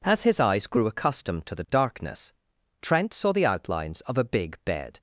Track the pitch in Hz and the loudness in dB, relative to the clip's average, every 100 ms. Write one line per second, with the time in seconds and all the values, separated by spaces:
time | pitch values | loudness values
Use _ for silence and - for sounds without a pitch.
0 | 185 214 240 214 113 98 - 123 110 - | 0 2 4 4 4 2 2 2 2 0
1 | 151 - - 85 - - 85 135 131 - | -2 -2 -4 -4 -6 -10 0 2 2 -2
2 | 76 - - _ _ _ _ _ - 165 | -10 -8 -12 _ _ _ _ _ 0 2
3 | 208 - 202 196 151 95 - 82 78 80 | 2 0 0 2 2 0 -2 -4 -4 -6
4 | - 127 120 113 82 - - 80 62 - | -2 -2 0 0 -2 -6 -4 -4 -6 -14